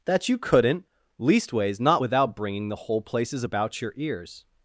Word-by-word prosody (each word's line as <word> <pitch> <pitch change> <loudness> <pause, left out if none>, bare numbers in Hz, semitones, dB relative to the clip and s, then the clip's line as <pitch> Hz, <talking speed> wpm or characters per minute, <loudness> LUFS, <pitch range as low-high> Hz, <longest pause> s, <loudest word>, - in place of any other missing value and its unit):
"That 185 +4 +1
you 255 - +3
couldn't; 145 - +3 0.3
leastways, 105 - +2
not 135 +1 +4
without 130 -2 +2
bringing 105 0 -5
the 105 - -6
whole 110 -1 -3
places 120 +3 -4
about 110 0 -3
your 115 - -5
ears." 140 - -8
120 Hz, 170 wpm, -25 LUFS, 105-145 Hz, 0.3 s, not